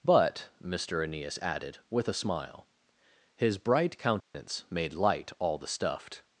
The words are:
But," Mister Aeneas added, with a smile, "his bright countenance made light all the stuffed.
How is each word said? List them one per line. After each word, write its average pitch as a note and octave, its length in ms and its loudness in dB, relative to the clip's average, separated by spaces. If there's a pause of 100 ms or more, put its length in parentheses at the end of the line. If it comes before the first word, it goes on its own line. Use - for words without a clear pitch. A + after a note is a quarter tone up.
But," B2+ 460 4 (100)
Mister F2 440 -2
Aeneas D2+ 400 -6
added, D2 340 -4 (140)
with A#2 160 0
a G#2+ 60 0
smile, E2 520 -4 (720)
"his G#2+ 240 0
bright D3+ 400 2
countenance - 720 -2
made E2 240 -2
light E2+ 420 2
all D#2+ 220 0
the - 80 -12
stuffed. - 560 -4 (160)